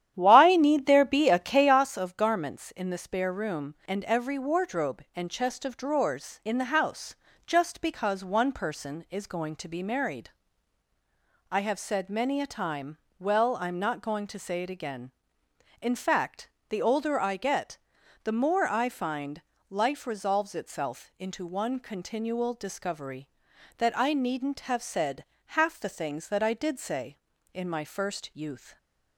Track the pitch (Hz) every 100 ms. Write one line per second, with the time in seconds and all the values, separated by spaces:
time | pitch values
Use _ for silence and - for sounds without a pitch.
0 | _ - 180 240 339 359 294 302 262 285
1 | 277 277 302 175 - 269 285 269 277 -
2 | 185 - 214 214 143 - - - 185 175
3 | - 190 185 185 220 160 143 - - 196
4 | - 233 240 277 262 339 359 175 147 -
5 | - - 175 - 247 - 277 233 269 294
6 | 185 131 - - 214 247 247 311 185 -
7 | - - _ _ - 339 339 - 330 -
8 | 214 190 185 208 269 262 170 147 139 160
9 | - 190 202 175 156 156 170 170 190 254
10 | 247 131 - _ _ _ _ _ _ _
11 | _ _ _ _ _ 185 208 196 - 202
12 | 190 208 254 285 277 - 175 147 135 156
13 | _ _ 190 208 240 247 175 180 208 233
14 | 226 208 208 196 - 175 180 180 147 131
15 | 127 _ _ _ _ _ _ _ 240 247
16 | - 262 131 - - _ _ 214 190 285
17 | 302 277 202 190 269 254 - - _ _
18 | _ _ - 220 285 381 339 214 247 -
19 | 170 147 143 151 _ _ _ 196 233 294
20 | 254 208 202 196 202 165 - - 139 127
21 | - _ 190 - 175 185 226 262 - 196
22 | - 220 226 233 240 233 196 - 185 156
23 | 135 131 139 _ _ _ - - 233 -
24 | 269 294 247 254 277 277 - 240 - 190
25 | 147 - - _ _ - 320 - 202 -
26 | 156 147 - 202 214 226 311 262 - 143
27 | 123 - _ _ _ 180 180 160 147 -
28 | 196 - - 143 151 127 - - _ _
29 | _